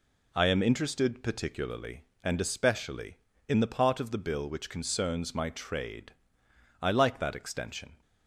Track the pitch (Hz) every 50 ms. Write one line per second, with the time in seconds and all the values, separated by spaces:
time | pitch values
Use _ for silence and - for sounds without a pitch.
0 | _ _ _ _ _ _ _ 87 87 92 92 95 98 113 127 - 156 143 - -
1 | 131 123 117 - - 117 110 - - 76 - - 69 60 60 58 57 57 60 -
2 | _ _ _ _ - 92 87 85 92 - - - - 127 113 - - - 67 60
3 | 55 50 - _ _ _ _ _ _ - 110 110 113 113 - - 127 131 131 -
4 | 131 113 117 107 87 87 78 71 71 71 76 76 - - - 85 80 - - -
5 | 95 87 85 85 85 - - 82 80 82 - - - - 85 73 62 57 53 55
6 | - - - _ _ _ _ _ _ _ _ _ _ _ _ _ 87 92 104 123
7 | 135 123 - - 80 71 69 69 - - - - 60 57 - - - - 78 _
8 | _ _ _ _ _